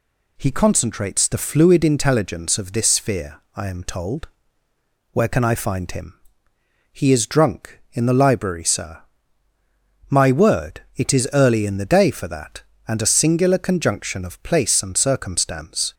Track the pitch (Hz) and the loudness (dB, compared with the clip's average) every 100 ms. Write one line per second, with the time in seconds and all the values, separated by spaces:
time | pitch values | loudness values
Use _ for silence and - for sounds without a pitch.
0 | _ _ _ _ 135 - 214 - 117 - | _ _ _ _ -2 2 2 2 -2 -4
1 | 98 - - 113 - 143 170 175 160 147 | -6 -2 -2 -2 -2 4 6 6 4 2
2 | 143 123 92 82 85 - 92 107 - - | 2 0 -2 -8 -4 -6 -4 -2 0 -2
3 | - 95 73 - _ - 101 90 - 95 | -2 -6 -8 -16 _ -10 -8 -8 -8 -8
4 | 87 147 - _ _ _ _ _ _ _ | -6 -8 -10 _ _ _ _ _ _ _
5 | _ - 117 127 117 117 110 95 90 92 | _ -2 0 0 0 0 -2 -4 -6 -10
6 | 82 _ _ _ _ _ _ _ _ - | -12 _ _ _ _ _ _ _ _ -2
7 | 139 127 - 151 151 - - - _ 123 | 2 2 2 2 2 0 -14 -20 _ -2
8 | 120 127 139 117 98 85 82 - 82 82 | 0 4 4 2 -2 -6 -4 -4 -6 -16
9 | _ _ _ _ _ _ _ _ _ _ | _ _ _ _ _ _ _ _ _ _
10 | - 139 135 131 214 101 76 - _ - | 0 2 4 4 4 2 -4 -16 _ -6
11 | 127 135 120 143 131 113 104 98 98 185 | 0 0 2 4 4 4 -2 -4 2 4
12 | 185 - 90 80 76 - _ _ - 110 | 4 0 -10 -10 -14 -18 _ _ -8 -4
13 | 107 - 151 165 180 185 - 180 123 101 | 0 2 2 2 2 0 0 0 0 -4
14 | - 98 90 - - 165 104 - 98 90 | -8 -8 -10 -12 -2 0 2 -2 -2 -2
15 | 135 131 - 85 - 82 78 - - | -2 -2 -4 -4 -4 -8 -10 -6 -6